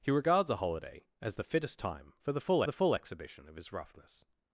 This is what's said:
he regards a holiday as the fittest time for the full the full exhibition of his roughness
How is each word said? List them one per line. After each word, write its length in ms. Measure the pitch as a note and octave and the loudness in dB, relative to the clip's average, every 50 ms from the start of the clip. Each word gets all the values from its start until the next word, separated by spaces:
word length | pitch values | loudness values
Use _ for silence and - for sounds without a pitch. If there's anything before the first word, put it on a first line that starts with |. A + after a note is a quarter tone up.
| - | 2
he 60 | C#3 | 2
regards 400 | C#3 D3 C#3 D#3+ F3 G3 G3 D3 | 2 4 4 4 4 4 4 2
a 60 | A#2 | 0
holiday 480 | F#2 F#2+ F2 E2 D#2+ - - - - _ _ _ _ | 0 0 0 0 -2 -6 -10 -14 -16 _ _ _ _
as 140 | - A2 G2+ | -6 -6 -4
the 80 | - F#2+ | -4 -6
fittest 340 | _ - D#3+ D3+ C#3 - | _ 0 0 0 0 -6
time 360 | - - F#2+ D#2+ C#2+ C#2+ D2 _ _ | -4 -4 -4 -4 -6 -12 -20 _ _
for 120 | _ - | _ -4
the 100 | C#3+ C#3+ | -4 -2
full 220 | - - F#3+ D#3 G#2+ | 2 4 4 4 4
the 100 | - C3 | 2 2
full 220 | - F#3+ F3 A#2 | 2 4 4 4
exhibition 540 | F2 - - - D#2+ D2 D2 - - C#2 D#2 | 2 -2 -8 -10 -10 -12 -14 -14 -18 -20 -16
of 80 | D#2 | -14
his 160 | D#2+ E2 - | -14 -12 -8
roughness 520 | G2 F2+ D2+ - - D2 - - - - - _ _ _ _ _ | -8 -8 -8 -10 -18 -20 -20 -20 -20 -20 -20 _ _ _ _ _